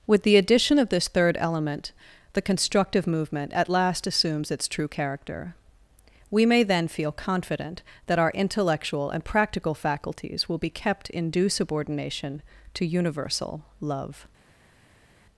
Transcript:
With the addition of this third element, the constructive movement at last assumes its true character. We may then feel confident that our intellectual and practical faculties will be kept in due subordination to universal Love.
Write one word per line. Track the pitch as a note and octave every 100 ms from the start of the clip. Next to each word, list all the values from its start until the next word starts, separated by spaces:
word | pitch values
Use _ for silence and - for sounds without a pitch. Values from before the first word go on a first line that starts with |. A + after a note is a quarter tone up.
| -
With | G#3
the | G#3
addition | G3+ F#3 A#3+ - D4
of | A3+
this | F3+ -
third | F#3 E3+ -
element, | E3 D#3+ D3+ C#3+ - _ - - _
the | G3+
constructive | - F#3 - G#3 F#3 G3+
movement | E3+ D#3+ D#3 D3 C#3+
at | F3 F3
last | F3+ F#3 E3+ G3
assumes | - E3+ D3+ D3+
its | C#3+ -
true | - D3+
character. | - C#3+ C#3 - - F3 - - _ _ _ _ _ -
We | G#3
may | A3+ A#3+
then | G3+ F3+ E3
feel | - D3+
confident | - - F#3 - D3+ D3+ F3+ - - -
that | E3+
our | E3
intellectual | - G3 - F3+ D3+ - D3 C#3+
and | D#3+
practical | - G#3+ G#3+ F#3+ E3
faculties | D3+ D#3 D3 - - - - -
will | E3
be | E3
kept | - G#3+ G3 -
in | - E3
due | F3 F#3+
subordination | - G3 D3+ D3 D3 C#3 - D3 D3 - - -
to | -
universal | F3 F3+ E3+ D3+ - - - D3+ - _
Love. | D3 C3+ C3+ C#3+ - _ _ _ _ _ _ _ _ _ _